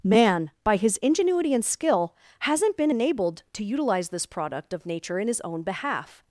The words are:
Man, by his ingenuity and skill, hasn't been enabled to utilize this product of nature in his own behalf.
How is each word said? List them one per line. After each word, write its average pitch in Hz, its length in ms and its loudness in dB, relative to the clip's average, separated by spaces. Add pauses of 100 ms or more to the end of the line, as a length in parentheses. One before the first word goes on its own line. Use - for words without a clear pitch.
Man, 185 460 4 (140)
by 214 140 4
his 208 200 2
ingenuity 349 560 2
and 233 100 2
skill, 196 520 0 (240)
hasn't 349 360 0
been 302 140 2
enabled 226 560 0 (100)
to 214 120 -8
utilize 208 440 -2
this 175 180 -6
product 151 460 -8
of 170 120 -10
nature 175 340 -6
in 214 80 -2
his 233 140 -2
own 165 220 -8
behalf. 190 680 -8